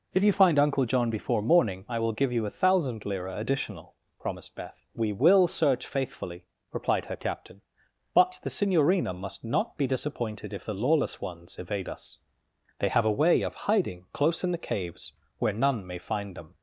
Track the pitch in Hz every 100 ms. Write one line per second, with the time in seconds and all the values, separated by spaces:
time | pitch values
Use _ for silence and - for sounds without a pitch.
0 | _ 190 202 - 185 143 147 139 127 127
1 | 120 110 - 117 107 175 117 95 98 117
2 | 113 107 135 120 104 - 185 190 143 113
3 | 101 98 90 95 110 135 - 87 87 _
4 | _ _ 104 92 - - 87 _ _ -
5 | 110 101 147 196 175 - 147 127 - 139
6 | 131 - 92 87 _ _ _ 120 - 104
7 | - 95 104 87 - 101 _ _ _ _
8 | _ 180 180 - - - 202 180 147 190
9 | 110 90 95 - 113 147 240 - 135 131
10 | 147 - 113 107 101 98 - 95 123 156
11 | 110 - 98 85 85 - 90 101 90 80
12 | - - _ _ _ _ _ _ 101 120
13 | 107 107 165 147 92 - - 220 110 90
14 | - - 151 165 180 175 - 107 87 -
15 | - _ _ _ 117 104 139 120 90 90
16 | - 107 101 87 80 _